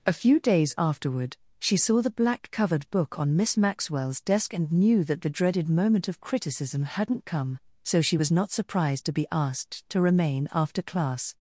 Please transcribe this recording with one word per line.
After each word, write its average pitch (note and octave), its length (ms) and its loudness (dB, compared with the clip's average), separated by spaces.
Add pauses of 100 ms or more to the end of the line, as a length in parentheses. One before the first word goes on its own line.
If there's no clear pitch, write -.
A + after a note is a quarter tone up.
A F#3 100 2
few C4+ 260 4
days E3 400 2
afterward C3 580 -2 (220)
she - 180 0
saw A3+ 240 2
the B3 80 0
black A#3 400 -2
covered E3+ 400 0
book F3 300 -2
on D3 160 2
Miss G3+ 200 2
Maxwell's C#3+ 640 -2
desk G3+ 320 0
and D#3+ 200 -2
knew G3 320 4
that D3 180 -2
the D#3 80 -2
dreaded F3+ 400 0
moment F#3 380 2
of F#3 120 -6
criticism C#3 640 -4
hadn't A3 420 -4
come, C3 340 -4 (240)
so F3 180 2
she D#3+ 160 0
was D3+ 160 0
not F3+ 180 2
surprised D#3 560 -2
to D3+ 60 -2
be D3+ 180 -2
asked C#3+ 600 -4
to F#3 100 -2
remain E3 540 2
after E3 280 -2
class. C#3 540 -4 (240)